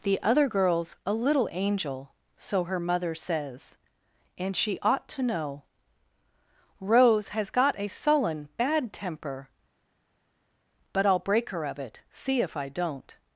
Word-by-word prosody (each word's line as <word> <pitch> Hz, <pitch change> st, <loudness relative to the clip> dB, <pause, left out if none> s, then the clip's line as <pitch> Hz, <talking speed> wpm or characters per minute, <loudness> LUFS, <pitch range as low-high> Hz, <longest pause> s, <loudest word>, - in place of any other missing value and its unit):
"The 195 Hz, -1 st, +1 dB
other 265 Hz, +8 st, +5 dB
girl's 185 Hz, -8 st, +1 dB
a 200 Hz, -, 0 dB
little 250 Hz, +1 st, +2 dB
angel, 160 Hz, -8 st, -3 dB, 0.2 s
so 190 Hz, -3 st, -1 dB
her 185 Hz, +1 st, -3 dB
mother 175 Hz, -1 st, -1 dB
says, 155 Hz, -5 st, -5 dB, 0.6 s
and 190 Hz, +1 st, -3 dB
she 205 Hz, 0 st, +1 dB
ought 210 Hz, +6 st, +1 dB
to 265 Hz, -, -4 dB
know. 150 Hz, -, -3 dB, 1.2 s
Rose 220 Hz, +1 st, +5 dB
has 210 Hz, -2 st, -3 dB
got 270 Hz, +3 st, +3 dB
a 205 Hz, 0 st, -3 dB
sullen, 210 Hz, -, +1 dB
bad 255 Hz, -1 st, 0 dB
temper; 145 Hz, -7 st, -7 dB, 1.4 s
but 195 Hz, +1 st, +2 dB
I'll 185 Hz, -2 st, +4 dB
break 210 Hz, +5 st, +1 dB
her 165 Hz, -5 st, -4 dB
of 145 Hz, 0 st, -6 dB
it, 130 Hz, -6 st, -10 dB
see 265 Hz, -2 st, -1 dB
if 165 Hz, -6 st, -3 dB
I 140 Hz, -1 st, -4 dB
don't." 155 Hz, -2 st, -5 dB
190 Hz, 145 wpm, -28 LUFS, 160-225 Hz, 1.4 s, other